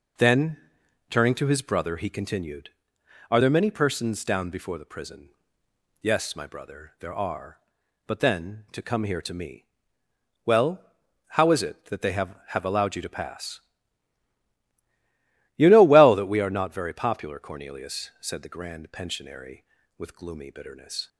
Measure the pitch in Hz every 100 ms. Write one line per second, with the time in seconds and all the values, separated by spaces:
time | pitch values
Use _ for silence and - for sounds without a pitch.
0 | _ - 120 127 160 156 _ _ _ _
1 | _ 120 117 127 139 139 - 95 82 82
2 | 101 - 101 104 80 71 - _ _ _
3 | _ - - 117 131 156 208 208 147 -
4 | 117 104 - 98 90 90 - 82 76 -
5 | 73 71 71 _ _ _ _ _ _ _
6 | 104 104 - - 71 71 69 71 80 _
7 | 82 104 95 76 67 - _ _ _ _
8 | - 110 139 90 87 107 - - - 113
9 | 104 87 - 87 82 - _ _ _ _
10 | _ _ _ _ - 113 139 185 _ _
11 | _ _ _ - 165 156 87 - _ 98
12 | 101 95 92 - - - 95 104 101 -
13 | - - 76 - - - _ _ _ _
14 | _ _ _ _ _ _ _ _ _ _
15 | _ _ _ _ _ - 160 220 180 147
16 | 143 98 98 104 98 98 95 95 85 -
17 | 123 110 76 71 - 76 71 69 69 -
18 | - _ - 80 69 82 87 82 80 -
19 | 90 - 69 69 65 65 _ _ _ _
20 | 85 _ 85 78 69 73 69 65 65 -
21 | -